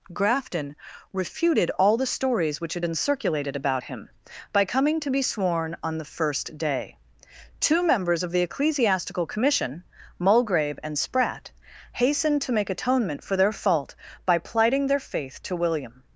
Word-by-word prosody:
Grafton 200 - -1 0.4
refuted 190 - +1
all 200 +3 +5
the 260 +3 -1
stories 205 - 0
which 165 -1 -5
had 175 - -4
been 170 -1 -2
circulated 155 - -1
about 135 -2 -1
him - - -11 0.4
by 200 -1 +4
coming 290 +8 +1
to 290 - -4
be 270 +1 +1
sworn 170 -8 -1
on 160 0 -3
the 160 - -6
first 150 0 -3
day. 150 -5 -3 0.6
Two 325 +3 +4
members 185 - +2
of 175 - -4
the 180 0 +2
Ecclesiastical 215 - +1
Commission, 200 - 0 0.3
Mulgrave 180 -7 +3
and 150 -1 -4
Sprat, 255 +8 -1 0.4
hastened 290 +3 +2
to 255 - -2
make 210 -3 +1
atonement 205 - -1
for 195 - -1
their 195 +3 +4
fault 170 -10 0 0.3
by 175 -2 +5
plighting 230 +9 +2
their 280 0 +2
faith 135 - -6
to 180 - -4
William. 150 -8 -3
185 Hz, 155 wpm, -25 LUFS, 160-255 Hz, 0.6 s, all